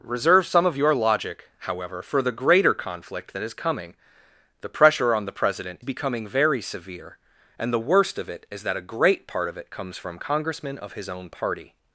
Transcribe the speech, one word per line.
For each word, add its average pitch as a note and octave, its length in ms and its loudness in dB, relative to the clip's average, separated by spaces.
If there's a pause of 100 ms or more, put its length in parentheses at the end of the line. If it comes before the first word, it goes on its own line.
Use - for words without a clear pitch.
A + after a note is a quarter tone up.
Reserve D#3 440 4
some F3 180 4
of E3 100 0
your C#3+ 200 2
logic, A2 540 0 (100)
however, F2+ 420 -6
for C3+ 220 0
the B2 80 2
greater C#3+ 420 2
conflict F2+ 600 -8
that G2 100 -4
is A2+ 100 -6
coming. G2 420 -6 (680)
The G2+ 80 -8
pressure C#3 440 6
on G#2+ 120 0
the G2 60 -6
President F#2 520 -2
becoming B2 440 -4
very C3+ 340 2
severe, F2 580 -10 (380)
and A#2+ 160 -2
the A#2 60 2
worst E3 400 4
of F2+ 100 -6
it F2 220 -10
is G2 120 -10
that G2 120 -2
a F#2+ 60 -4
great A#2 460 2
part F2 200 -2
of E2+ 100 -6
it - 140 -12
comes F#2 260 -8
from F2 220 -8
Congressmen D3 600 -4
of G2+ 140 -12
his F#2+ 140 -8
own F#2 220 -8
party." F2+ 460 -4 (180)